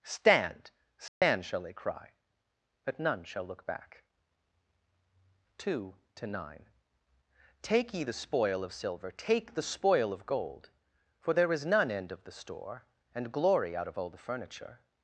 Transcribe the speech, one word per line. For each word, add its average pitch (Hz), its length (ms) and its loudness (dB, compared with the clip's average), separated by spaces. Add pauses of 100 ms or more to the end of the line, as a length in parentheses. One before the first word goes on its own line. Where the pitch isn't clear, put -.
Stand, 113 680 4 (260)
stand, 117 480 2
shall 92 160 -2
they 87 120 -10
cry; - 400 -8 (720)
but 131 140 -6
none 143 240 0
shall 92 200 -6
look 90 240 -10
back. - 360 -10 (1600)
Two 107 360 -2 (200)
to - 100 -8
nine 80 420 -6 (960)
Take 233 320 0
ye 175 100 -2
the 123 120 -2
spoil 98 500 0
of 92 80 -8
silver, 95 400 -6
take - 440 -2
the 151 120 -4
spoil 135 460 2
of 95 120 -10
gold: 95 440 -4 (500)
for 165 140 0
there 170 180 4
is 147 140 -2
none 180 260 4
end 95 220 -4
of 87 100 -14
the 87 80 -14
store 95 540 -12 (280)
and 120 200 -6
glory 147 420 4
out 87 140 -2
of 82 80 -8
all 90 120 -2
the 82 80 -14
furniture. - 600 -10 (240)